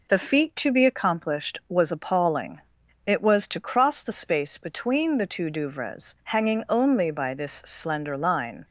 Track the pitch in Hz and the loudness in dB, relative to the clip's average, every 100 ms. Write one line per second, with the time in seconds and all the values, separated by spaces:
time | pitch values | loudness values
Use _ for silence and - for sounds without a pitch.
0 | _ 196 - 277 311 - 285 254 254 - | _ 0 4 2 2 0 2 4 4 4
1 | 190 170 - 147 - - _ 180 165 160 | 0 0 -2 -4 -4 -10 _ 2 2 -2
2 | - 185 175 147 104 - _ _ _ _ | 0 2 2 0 -4 -14 _ _ _ _
3 | - 202 214 208 - 254 - 247 269 277 | -2 2 4 4 2 -6 -2 2 2 2
4 | - - - 156 143 - 165 - 240 277 | -4 -6 -2 -2 -2 -8 -10 -6 -2 0
5 | 320 277 196 - 165 156 143 143 110 - | 0 0 -2 -4 -4 -4 -6 -6 -8 -8
6 | - - - 220 220 220 - 226 269 247 | -12 -12 -4 0 0 -2 0 2 4 2
7 | 170 147 131 135 147 - - - 165 151 | 0 -2 -4 -4 -6 -6 -4 -4 -2 -4
8 | 147 139 170 165 117 92 - | -4 -2 0 0 -4 -10 -18